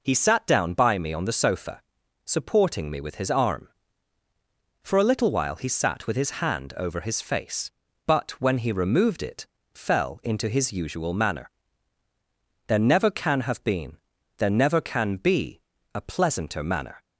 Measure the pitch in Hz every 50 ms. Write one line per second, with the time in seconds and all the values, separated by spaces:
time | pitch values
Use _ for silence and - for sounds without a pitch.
0 | _ - 131 - - 214 220 - _ - 151 107 87 85 90 - 120 120 104 92
1 | 82 78 80 80 92 107 117 - - 120 95 - - - - - _ _ _ _
2 | _ _ _ _ _ - - 160 - - - 214 196 175 - - 78 76 73 71
3 | 76 76 - - 98 - 139 135 123 107 78 58 - _ _ _ _ _ _ _
4 | _ _ _ _ _ _ _ _ _ _ _ _ _ _ _ _ _ - 190 196
5 | 202 226 262 - 254 190 117 90 76 71 76 - - 127 - - - 104 73 -
6 | - - 104 127 143 - - - 170 156 104 67 67 67 - - 92 87 80 87
7 | 80 113 110 - - - 143 85 - - - - - - _ _ _ _ _ _
8 | _ - 156 151 - - - - 131 131 131 127 113 120 104 92 90 92 113 170
9 | 226 240 170 - - 62 - - - _ _ _ _ _ _ - - - 175 117
10 | 73 64 71 - - 120 110 104 - 107 110 139 131 - 107 92 82 73 - 82
11 | 80 85 87 101 110 104 87 65 62 - _ _ _ _ _ _ _ _ _ _
12 | _ _ _ _ _ _ _ _ _ _ _ _ _ - 113 107 110 123 151 190
13 | 226 208 - - - 170 143 135 113 139 120 - _ 113 101 85 73 67 80 _
14 | _ _ _ _ _ _ _ _ 110 101 101 110 131 147 160 160 - - - 123
15 | 110 101 98 95 - 180 190 143 - - - _ _ _ _ _ _ _ _ 104
16 | - - - - 180 165 - - 82 71 - 78 73 82 92 78 65 58 - -
17 | _ _ _